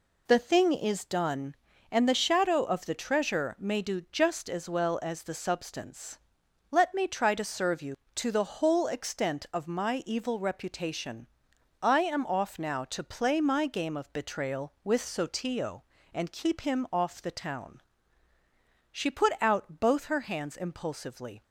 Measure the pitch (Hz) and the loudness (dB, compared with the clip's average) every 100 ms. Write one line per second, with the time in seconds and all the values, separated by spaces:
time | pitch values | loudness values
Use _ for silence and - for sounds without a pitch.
0 | _ _ - 240 - 349 370 294 196 202 | _ _ 4 4 8 6 6 4 0 -2
1 | - 180 165 139 139 - _ _ _ 226 | -2 0 0 -2 -6 -12 _ _ _ 4
2 | 247 254 - 339 381 320 - 180 - 156 | 4 4 4 4 6 4 2 -2 -2 -6
3 | - 285 294 175 135 - 196 214 196 185 | 0 0 2 0 -2 -4 -2 -2 -2 -4
4 | 175 - 320 320 - 175 170 175 170 170 | -4 2 2 2 -6 -6 -2 0 0 0
5 | 165 165 - 156 - 175 - - 101 - | -4 -8 -8 -6 -2 -2 -4 -12 -12 -14
6 | - - _ _ _ _ _ 311 359 381 | -16 -18 _ _ _ _ _ 4 4 2
7 | 370 - 220 208 208 - 180 165 139 139 | -4 0 0 2 -4 -2 0 0 -6 -10
8 | _ - 240 214 202 - 311 339 311 247 | _ -4 0 0 -2 2 4 4 2 -4
9 | - - 196 147 - 175 156 175 208 254 | -8 -2 -2 -2 -4 -6 -4 -2 -2 -2
10 | - 226 226 220 190 185 180 - 170 151 | -2 -4 -2 -2 -2 -4 -10 -6 -6 -4
11 | 139 113 117 _ _ _ _ _ 208 277 | -8 -10 -14 _ _ _ _ _ 4 4
12 | 349 294 247 185 196 - 156 135 127 - | 2 -2 0 0 -2 -4 -4 -4 -4 -8
13 | 151 - 240 311 294 269 302 202 160 151 | -10 -2 2 2 2 2 0 -2 -2 -4
14 | - 147 - - 135 135 143 _ 190 240 | -6 -8 -6 -4 -4 -4 -6 _ 0 0
15 | - - 170 - 254 247 117 90 _ _ | 0 -4 -2 -2 -4 -2 -4 -6 _ _
16 | _ - 170 - 330 330 302 262 254 175 | _ -6 -6 -2 -2 0 -2 -2 0 0
17 | 175 - 175 - 160 135 - 135 _ _ | -2 -2 -8 -6 -8 -8 -10 -18 _ _
18 | _ _ _ _ _ _ _ _ _ - | _ _ _ _ _ _ _ _ _ -4
19 | 285 - 427 - 220 202 - 156 226 285 | -4 2 2 4 2 2 -2 2 2 2
20 | - 302 233 165 147 - 175 - 165 147 | 0 -2 -2 -4 -6 -6 -8 -4 -6 -6
21 | 139 - 123 104 _ | -12 -10 -12 -12 _